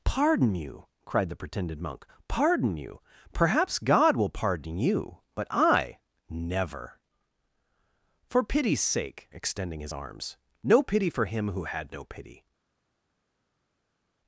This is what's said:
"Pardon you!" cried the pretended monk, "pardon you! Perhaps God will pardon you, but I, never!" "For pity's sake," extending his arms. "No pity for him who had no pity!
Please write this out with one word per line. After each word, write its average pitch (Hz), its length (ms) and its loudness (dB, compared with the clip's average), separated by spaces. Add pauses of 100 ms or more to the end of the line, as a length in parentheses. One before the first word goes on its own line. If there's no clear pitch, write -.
"Pardon 254 520 4
you!" 69 320 -8 (180)
cried 98 240 0
the 80 60 -6
pretended 80 440 -4
monk, 76 280 -8 (200)
"pardon 247 480 2
you! 64 260 -10 (320)
Perhaps 208 440 2
God 185 400 4
will 104 140 2
pardon 85 480 -2
you, 156 420 0 (140)
but - 160 -2
I, 269 480 2 (280)
never!" 82 720 -4 (1300)
"For 247 160 2
pity's 220 380 2
sake," - 500 -2
extending 82 480 -6
his 73 140 -6
arms. 64 480 -10 (240)
"No 214 180 6
pity 208 300 0
for 110 160 0
him 104 240 -2
who 90 140 -4
had 78 280 -8
no 71 120 -10
pity! - 420 -18 (1800)